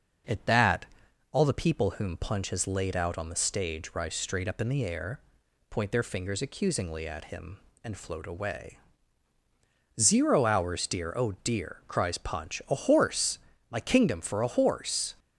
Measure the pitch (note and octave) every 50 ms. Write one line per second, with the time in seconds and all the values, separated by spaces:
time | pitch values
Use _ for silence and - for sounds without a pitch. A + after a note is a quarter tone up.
0 | _ _ _ _ _ - A2+ - - - A#2 A#2+ A#2+ G2 F2 - - - - -
1 | - _ _ _ _ _ - D#3+ D#3 C#3+ - - - E3+ D3+ - A2 F#2+ - -
2 | A2 F#2 E2 - - - A2 G2+ F#2+ - F#2+ F2 - F#2+ F#2+ F#2+ F#2+ F#2+ F#2 F2+
3 | F2 F2 E2+ E2+ E2 D#2+ E2 - - - - G#2 F#2 E2+ D#2+ D#2+ E2 - - F2
4 | E2+ D#2+ - - - - - F#2 F#2 F#2+ - - A2 A#2 C3+ C#3+ A#2+ F2 E2+ E2
5 | E2 F2 - - _ _ _ _ _ _ _ _ _ _ - A#2 G#2+ G2+ - A#2+
6 | A#2 - - G2 F2+ G2 G2+ G2 C#3 C3+ - - G#3 F#3+ - - G2 E2 D#2+ D#2+
7 | D#2+ D#2+ D#2 D2+ - - - F2 E2+ E2+ F#2+ - - - _ _ - A#2 G#2 -
8 | - - E2+ D#2+ - F#2+ F2 F2+ G2+ G2+ F2 - - - - - _ _ _ _
9 | _ _ _ _ _ _ _ _ _ _ _ _ _ _ _ _ _ _ _ -
10 | A2 - G3+ A#3+ D4 D#4+ A#3+ D#3+ B2 A2 G#2+ G2 F2 F2 F2 - - - - F2+
11 | E2 E2 - B2 B2+ G#2+ F#2+ - _ A#2 A#2+ G#2 D#2+ - - - _ - - B2
12 | F#2+ F2 - - _ - - E2 D#2+ D#2+ - - - - C#3 - - - D4 D#4
13 | - - - - - - - - - - _ _ _ _ A#2 A2+ - - - B3+
14 | A#3+ D#3 G#2 E2+ - - G2+ G2+ A#2 B2 - - C4+ A#3 - - - - - -
15 | - - - _ _ _ _